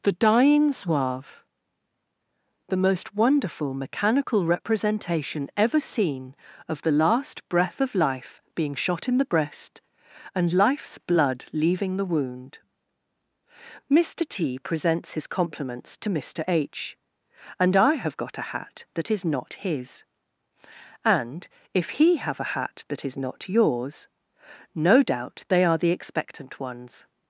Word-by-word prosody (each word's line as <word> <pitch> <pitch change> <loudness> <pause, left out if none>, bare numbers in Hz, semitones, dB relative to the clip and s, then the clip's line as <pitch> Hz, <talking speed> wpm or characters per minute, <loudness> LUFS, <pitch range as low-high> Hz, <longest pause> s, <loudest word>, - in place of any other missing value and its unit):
"The 200 - +4
Dying 255 +10 +6
Zouave 135 - -3 1.3
the 190 - 0
most 190 0 +1
wonderful 210 - +1
mechanical 205 - +1
representation 175 -6 -1
ever 225 +9 +3
seen 140 - -3 0.3
of 155 -2 -5
the 160 - +1
last 165 - +1
breath 175 +4 +1
of 270 -1 0
life 140 -8 -1
being 150 -4 -1
shot 175 - -2
in 250 0 +3
the 275 - +1
breast 155 -4 -2 0.5
and 175 -2 +1
life's 210 +10 +2
blood 145 -7 +1
leaving 180 +5 0
the 195 -1 -2
wound." 130 -4 -3 1.3
"Mister 335 +3 +3
T 165 - -3
presents 165 +1 -2
his 155 - -5
compliments 145 -8 -4
to 215 - -4
Mister 160 -3 -4
H, 165 -6 -2 0.6
and 185 +1 +4
I 270 +11 +6
have - - -5
got - - -7
a - - -6
hat - - -8
that 165 +6 -4
is 205 -5 -1
not 140 -6 -2
his, 145 -10 -6 1.0
and, 140 +10 +1 0.3
if 185 -3 -1
he 335 +2 +6
have - - -5
a - - -3
hat - - -5
that - - -5
is 135 -1 -5
not 135 +6 -6
yours, 145 - +1 0.6
no 180 - +7
doubt 125 - -4
they 180 -1 +5
are 165 -2 +4
the 170 0 +2
expectant 150 -6 -6
ones." 125 -2 -10
170 Hz, 135 wpm, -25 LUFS, 145-210 Hz, 1.3 s, no